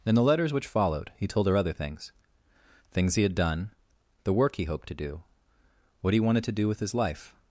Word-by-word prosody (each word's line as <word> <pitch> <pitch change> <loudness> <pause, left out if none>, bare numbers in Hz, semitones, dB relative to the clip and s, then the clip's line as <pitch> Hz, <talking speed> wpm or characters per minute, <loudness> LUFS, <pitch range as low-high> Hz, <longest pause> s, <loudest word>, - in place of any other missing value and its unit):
In 110 0 +3
the 120 - +6
letters 155 +4 +4
which 140 -1 -2
followed 90 -9 0
he 100 - -4
told 105 -1 +1
her 95 +1 +4
other 90 -5 +1
things, 75 0 -9 0.8
things 90 -1 +2
he 110 - +4
had 100 -3 +1
done, 90 +3 -1 0.5
the 95 - +1
work 135 +7 +3
he 95 - -3
hoped 75 -2 -6
to - - -9
do, 75 +2 -8 0.8
what 95 +2 +1
he 110 - +6
wanted 115 +1 +3
to 120 - -2
do 105 -1 0
with 105 +1 -1
his 105 +1 -3
life. 115 -11 -3
100 Hz, 225 wpm, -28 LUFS, 85-115 Hz, 0.8 s, the